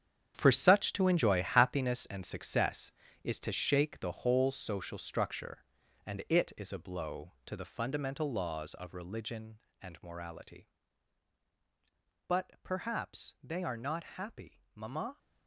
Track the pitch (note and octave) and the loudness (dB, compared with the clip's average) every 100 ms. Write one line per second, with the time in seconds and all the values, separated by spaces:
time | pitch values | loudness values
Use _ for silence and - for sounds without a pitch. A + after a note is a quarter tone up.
0 | _ _ _ - C#3 - - G3+ - - | _ _ _ 4 6 8 8 6 4 2
1 | F#3 F3+ A2 F#2 F2+ B2+ B2+ C#3+ B2+ B2 | 4 6 4 4 4 6 6 4 0 0
2 | - G2 - F2 - B2 E2+ - - _ | -2 -4 -4 -4 2 4 2 0 -6 _
3 | - _ - A2+ - G2+ - C#3 D3+ - | -20 _ -2 -2 -2 0 2 2 2 -2
4 | F2+ - B2 B2+ C3 - - G2+ - G2+ | -6 0 2 4 4 0 -2 -2 -2 -6
5 | - - G#2 - G1+ - _ _ _ _ | -4 0 -2 -2 -8 -12 _ _ _ _
6 | - G#2 - E3+ - - G2 F#2 F#2 F2+ | -6 -6 2 2 2 -6 -6 -6 -4 -4
7 | D#2 D2 E2 _ - F#2+ F2 - A#2+ D3 | -2 -6 -10 _ -10 -10 -8 -6 -4 -2
8 | C3+ C#3+ D3+ A2 F2 D#2 D#2 - F2 F2+ | -4 -2 -2 0 0 -2 -4 -8 -8 -8
9 | F2 A2+ G#2+ A2+ A2 A2 _ _ F#2 F#2+ | -6 -6 -4 -8 -10 -16 _ _ -14 -12
10 | F2 E2+ E2+ E2+ - - - _ _ _ | -10 -8 -8 -10 -12 -16 -20 _ _ _
11 | _ _ _ _ _ _ _ _ _ _ | _ _ _ _ _ _ _ _ _ _
12 | _ _ - F3+ - - - F#3 A3+ G3+ | _ _ 0 0 0 -18 -4 -4 -2 -4
13 | F#2+ - - - B2+ E3+ E3 A2+ C3 E3 | -4 -6 -8 -12 -6 -2 -2 -2 -2 -4
14 | - - G#3+ - - _ _ - A2 C#3 | -6 -10 -8 -10 -14 _ _ -10 -6 -4
15 | A3 C#4+ _ _ | -4 -8 _ _